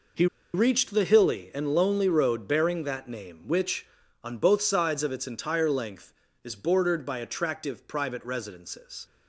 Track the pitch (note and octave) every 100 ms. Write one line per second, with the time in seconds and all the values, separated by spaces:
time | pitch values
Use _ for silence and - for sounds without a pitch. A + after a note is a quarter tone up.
0 | _ - F3 _ _ F3 A#3+ B3 - G#3
1 | E3+ G#3+ F3 A2 F2+ C#3 D3 D#3 G3 G3+
2 | G3 D#3+ C3 A#2 G2+ D3 E3+ F3 C#3+ C3+
3 | B2+ A2+ F#2 E2 G#2+ F3 F#3 - - _
4 | _ _ A#2 A#2+ E3+ G3+ - F#3+ E3 D3
5 | D3 B2+ - A#2 D3+ E3 D#3+ C3+ A2+ G2
6 | - _ _ _ A#2+ G2 D#3 F#3 F3 E3
7 | C3+ B2+ A#2 - E3 D3+ D3 A#2 - D3
8 | C#3 A#2+ A#2+ B2+ G#2 F2+ F2 - - -
9 | - _